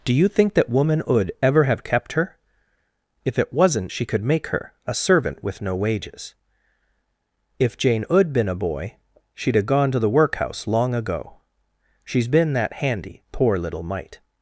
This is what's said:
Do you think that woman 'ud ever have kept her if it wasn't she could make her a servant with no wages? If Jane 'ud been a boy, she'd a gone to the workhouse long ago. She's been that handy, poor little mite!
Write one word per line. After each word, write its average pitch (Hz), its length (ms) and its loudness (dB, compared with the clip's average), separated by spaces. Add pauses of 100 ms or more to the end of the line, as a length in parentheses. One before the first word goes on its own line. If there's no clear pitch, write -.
Do 123 100 0
you 156 140 4
think 208 280 2
that - 140 4
woman 151 380 2
'ud 104 240 2 (120)
ever 143 220 4
have 131 180 -2
kept - 300 -4
her - 240 -2 (840)
if - 140 -2
it - 160 -2
wasn't 135 400 0
she - 160 -6
could 104 180 -2
make 151 240 -2
her - 260 -6 (120)
a 123 80 -4
servant 135 480 0
with 98 180 -6
no 95 140 -4
wages? 104 600 -4 (1200)
If 123 180 0
Jane 113 340 0
'ud 175 220 2
been 117 160 0
a 92 60 -2
boy, 87 420 -4 (380)
she'd 120 220 -2
a 104 60 6
gone 139 300 2
to 127 80 0
the 110 100 2
workhouse 139 580 0
long 120 260 0
ago. 98 440 -6 (680)
She's 120 240 -2
been 156 260 2
that 117 200 -2
handy, - 580 -6
poor 110 260 2
little 85 240 -6
mite! 87 380 -8 (220)